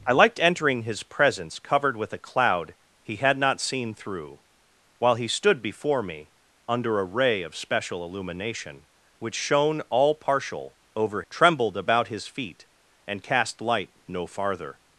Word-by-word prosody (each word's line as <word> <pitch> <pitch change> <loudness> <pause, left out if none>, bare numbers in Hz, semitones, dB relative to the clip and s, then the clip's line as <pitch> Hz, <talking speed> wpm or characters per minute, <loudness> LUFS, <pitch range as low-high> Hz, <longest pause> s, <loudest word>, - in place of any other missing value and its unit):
I - - +4
liked 230 +2 +7
entering 155 -7 +4
his 110 -4 -6
presence 80 - +1
covered 140 -3 +1
with 110 - -6
a - - -7
cloud - - +1 0.3
he 110 - -8
had 135 +2 +4
not 135 -1 +2
seen 125 -5 -2
through, - - -11 0.6
while 120 +1 +4
he 120 0 -4
stood 205 - +3
before 140 +7 -2
me 80 -7 -11 0.4
under 120 -3 0
a - - 0
ray 120 +9 +1
of - - -12
special 85 - -3
illumination 90 -4 -8 0.3
which 115 0 -8
shone 150 +1 +2
all 145 +3 +4
partial 140 - -3 0.2
over 110 -1 -2
trembled 155 - +4
about 115 +3 +2
his 105 -5 -8
feet, - - -10 0.4
and 100 -1 -6
cast - - 0
light - - -1 0.2
no 90 -1 -6
farther. 100 +2 -6
115 Hz, 155 wpm, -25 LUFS, 100-135 Hz, 0.6 s, liked